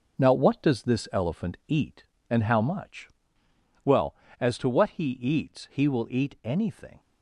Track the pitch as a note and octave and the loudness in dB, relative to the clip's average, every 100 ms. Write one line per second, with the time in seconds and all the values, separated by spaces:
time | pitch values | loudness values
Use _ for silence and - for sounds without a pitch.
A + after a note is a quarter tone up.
0 | _ - C3 C3+ D3+ A#3+ E3+ B2 A#2+ A#2 | _ 2 2 6 2 2 0 0 0 0
1 | - G#2 F2 D#2+ F2+ - - D#3 G#2+ - | 0 -2 -2 -4 -8 -10 -4 -2 -2 -10
2 | _ _ _ A#2 G#2+ A2+ A#2+ G3 - - | _ _ _ -2 2 0 0 -4 -10 -18
3 | - _ _ _ _ _ _ _ C3+ B2+ | -20 _ _ _ _ _ _ _ 2 2
4 | D2 _ _ - B2 - C3+ C3 G#3 - | 2 _ _ -4 -2 -2 -2 0 0 -2
5 | D3 - B2 D#3 - - - - C#3+ B2 | -6 -4 -2 -2 -4 -14 -10 0 0 0
6 | A2+ B2 C#3 - G#2+ D#3+ A3 - - - | -2 -4 -4 -6 -6 -4 -4 -6 -20 -20
7 | _ _ | _ _